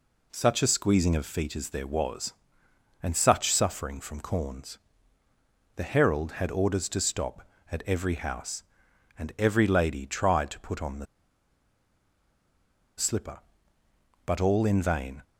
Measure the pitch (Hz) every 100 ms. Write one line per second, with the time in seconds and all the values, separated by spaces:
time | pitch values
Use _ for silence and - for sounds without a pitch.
0 | _ _ _ - 120 - 127 - 104 101
1 | 87 80 73 - 76 78 67 69 67 78
2 | 67 - - _ _ _ _ _ _ _
3 | 87 85 - 104 - - 95 - 71 69
4 | - 76 - 92 69 65 - - _ _
5 | _ _ _ _ _ _ _ - 85 139
6 | 131 76 82 - 92 92 98 95 - 98
7 | - - 65 - - _ _ 78 - 90
8 | 92 82 76 62 - - _ _ _ _
9 | _ - - - 107 107 104 92 82 69
10 | 67 - 98 85 73 - - 95 73 69
11 | 71 _ _ _ _ _ _ _ _ _
12 | _ _ _ _ _ _ _ _ _ -
13 | - 110 - - _ _ _ _ _ _
14 | _ _ - 85 95 104 110 98 87 78
15 | 65 67 _